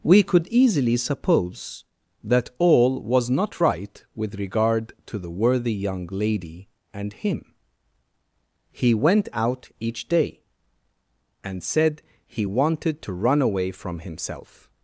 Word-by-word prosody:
We 195 +5 +8
could 175 -3 +2
easily 190 - +4
suppose 125 - -1 0.4
that 120 +2 +2
all 130 -7 +5
was 120 +2 +1
not 175 +8 -1
right 100 - 0
with 110 -2 -5
regard 110 +3 0
to 105 - -6
the 85 -2 -9
worthy 120 +5 +1
young 95 -3 -4
lady 95 -3 -4 0.2
and 100 0 -7
him. - - -4 1.2
He 120 -2 +2
went 170 - +3
out 120 +3 -2
each 115 -1 -5
day; 165 -2 +1 1.0
and 95 -3 -7
said 155 - +1 0.2
he 110 - -4
wanted 150 - 0
to 95 - -7
run 120 +11 +2
away 95 -7 0
from 90 -2 -8
himself. 80 -2 -10
115 Hz, 130 wpm, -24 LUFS, 100-145 Hz, 1.2 s, We